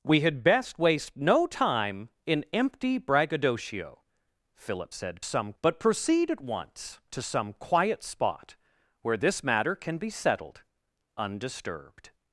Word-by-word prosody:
"We 155 -1 +6
had 150 -6 +1
best 250 - +4
waste 165 -3 +3
no 200 - +5
time 110 - -1 0.2
in 155 -2 +1
empty 255 +2 +1
braggadocio," 145 - 0 0.5
Philip - - -8
said 90 0 -8
some, 105 +4 -3
"but 165 +1 +3
proceed 325 - +3
at 320 - -3
once 115 -4 -8
to - - -7
some 105 - -3
quiet - - +1
spot, - - -4 0.5
where 115 -1 0
this 190 - +1
matter 115 - +2
can 165 -4 -6
be 215 +6 -5
settled, 215 - -2 0.5
undisturbed." 110 +4 -8
155 Hz, 130 wpm, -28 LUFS, -, 0.5 s, We